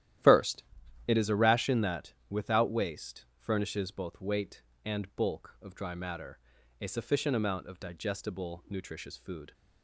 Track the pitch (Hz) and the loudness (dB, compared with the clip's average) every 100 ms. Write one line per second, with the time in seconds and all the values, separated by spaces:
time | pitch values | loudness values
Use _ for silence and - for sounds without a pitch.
0 | _ _ 147 92 - - - - - - | _ _ 8 8 6 -10 -14 -20 -20 -10
1 | - 113 104 104 110 120 - 123 101 82 | 0 2 2 4 6 4 2 2 0 -2
2 | - _ _ 101 104 113 117 113 92 73 | -10 _ _ -6 2 2 2 0 -2 -6
3 | - - - _ - 107 101 104 95 - | -14 -16 -20 _ -2 0 0 -2 -4 -6
4 | 87 - 95 104 98 - _ _ 107 104 | -8 -6 -2 -2 -4 -12 _ _ -6 -6
5 | 101 - 107 80 - - 104 - 95 87 | -6 -2 -2 -2 -12 -16 -18 -8 -8 -6
6 | 90 85 73 - _ - _ _ 101 120 | -6 -8 -10 -14 _ -20 _ _ -6 -6
7 | - 147 147 120 107 92 - 92 92 85 | -2 0 2 0 0 -2 -6 -12 -12 -6
8 | 104 101 - 92 90 85 - 101 - 80 | -6 -4 -6 -6 -6 -8 -8 -8 -8 -12
9 | - - - 85 73 _ _ _ | -12 -14 -10 -10 -10 _ _ _